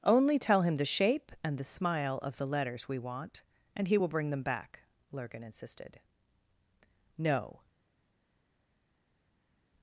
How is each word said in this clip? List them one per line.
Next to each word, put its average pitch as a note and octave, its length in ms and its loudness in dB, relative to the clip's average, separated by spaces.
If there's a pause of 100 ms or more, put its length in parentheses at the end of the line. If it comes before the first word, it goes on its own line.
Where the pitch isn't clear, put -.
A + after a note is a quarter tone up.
"Only C4+ 360 6
tell G3 240 4
him E3+ 140 2
the C#3+ 80 2
shape A3 460 2 (120)
and D3 140 -2
the C3+ 60 -6
smile D3 560 0
of - 180 -6
the C#3 100 -2
letters C3+ 400 -2
we C3+ 120 -4
want B2 440 -8 (320)
and G3 120 -2
he G#3 100 4
will F#3+ 120 4
bring D3+ 220 -2
them C#3 140 -2
back," B2 380 -6 (300)
Lurgan A#2+ 320 -10
insisted. - 560 -12 (1160)
"No. D3 440 -2 (2250)